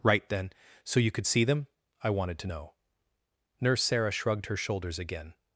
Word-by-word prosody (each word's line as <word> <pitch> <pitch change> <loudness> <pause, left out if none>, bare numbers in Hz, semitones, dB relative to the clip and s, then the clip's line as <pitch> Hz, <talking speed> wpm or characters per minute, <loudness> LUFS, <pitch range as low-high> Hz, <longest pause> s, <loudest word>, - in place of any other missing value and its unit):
"Right 105 -3 +5
then, 95 -2 -3 0.3
so - - +2
you 115 -2 +4
could 110 -2 -2
see 115 - +6
them?" 140 +3 +2 0.3
I 110 - 0
wanted 90 -5 -2
to - - -7
know. 80 -5 -9 0.9
Nurse 125 -1 +4
Sarah 115 -4 +3
shrugged 105 0 -1
her 105 +1 -4
shoulders 90 -3 -3
again. 85 -2 -8
105 Hz, 185 wpm, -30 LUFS, 90-115 Hz, 0.9 s, see